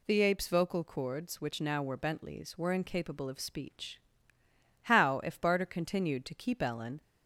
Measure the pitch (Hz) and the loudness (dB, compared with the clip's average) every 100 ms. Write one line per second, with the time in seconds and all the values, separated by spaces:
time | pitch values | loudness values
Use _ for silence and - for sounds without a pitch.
0 | - 208 202 190 - 175 180 175 160 - | 4 4 6 4 2 4 4 0 -4 -4
1 | 127 139 170 - 151 - 151 147 139 127 | -4 -4 -8 -6 -6 -2 0 0 -2 -2
2 | 151 160 - - 156 - 175 185 180 180 | -2 -4 -8 -10 -10 -4 0 0 0 -4
3 | 165 143 135 131 - - 135 - - - | -4 -6 -6 -6 -8 -8 -10 -12 -14 -14
4 | _ _ _ _ _ _ _ _ - 226 | _ _ _ _ _ _ _ _ 4 6
5 | 147 135 - - 170 180 185 180 165 196 | 6 4 -2 0 2 2 0 -4 -2 0
6 | 175 131 - - - 247 135 117 113 151 | 0 -2 -4 -6 -4 0 -2 -2 -8 -10
7 | _ _ | _ _